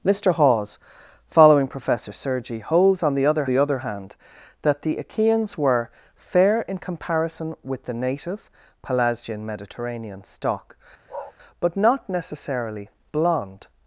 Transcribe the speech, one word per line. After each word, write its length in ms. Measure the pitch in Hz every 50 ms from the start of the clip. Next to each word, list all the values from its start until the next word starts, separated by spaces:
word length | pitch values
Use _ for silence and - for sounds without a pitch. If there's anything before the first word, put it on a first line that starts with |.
| _
Mister 280 | 185 202 - - 190
Hawes, 480 | 160 165 151 135 120 110 104 - - - _ - - - - - - _ _ _
following 380 | - 165 156 156 151 143 135
Professor 440 | 131 - 135 - - 123 113 - -
Sergi, 480 | 101 - - 139 131 127 117 - 117 113
holds, 440 | 107 - 156 175 190 196 190 180 175
on 100 | 151 139
the 120 | 139 135
other 200 | 147 151 156 143
the 120 | 127 127
other 220 | 131 143 143 143
hand, 380 | 123 127 123 104 101 95 95 - _ _ - - - - - _ _
that 200 | - 151 143 -
the 160 | - 156 156
Achaeans 580 | - - _ - - 220 220 226 226 220 208 -
were 360 | - 147 135 127 120 120 - _ - _ _ _
"fair 460 | _ - - - 180 185 202 214 233
in 180 | - - 196 180
comparison 760 | - - 175 160 - - 170 160 160 165 - - 160 160 160 _
with 220 | _ 135 135 123 _
the 100 | - 117
native 560 | 117 127 127 135 143 - 170 196 214 - _ _ _ _ _ _ _ -
(Pelasgian 600 | - 127 127 120 120 120 113 - - 107 107 107
Mediterranean) 760 | 110 107 101 101 - - - 120 120 120 117 113 107 98 98 95
stock, 520 | - - - - 123 104 98 _ _ - _ _ - - _ _ _ - - - - _ _ - - _ _
but 160 | - 175 -
not 320 | 196 208 220 180 175 _
necessarily 840 | - 185 180 165 - 156 - - - 135 123 117 110 107 104 101 - _ _ _ _
blonde". 540 | - 147 165 175 170 135 104 95 95 98 - _ _ _ _